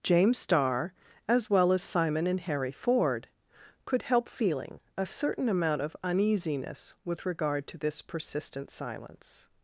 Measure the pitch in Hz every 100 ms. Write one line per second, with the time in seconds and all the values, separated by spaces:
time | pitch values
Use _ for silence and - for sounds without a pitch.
0 | - 175 202 247 - 160 131 123 170 _
1 | - - - 247 220 196 180 185 - 180
2 | 160 151 175 185 - 143 131 - - 254
3 | 151 117 - _ _ - - _ - 247
4 | - 240 240 - 196 139 - - _ -
5 | 190 - 294 - 254 185 165 151 156 -
6 | 180 180 214 208 165 143 - - - -
7 | 180 170 185 170 151 143 - 156 151 -
8 | - 165 - 151 - 139 139 - 131 113
9 | 113 - - - - _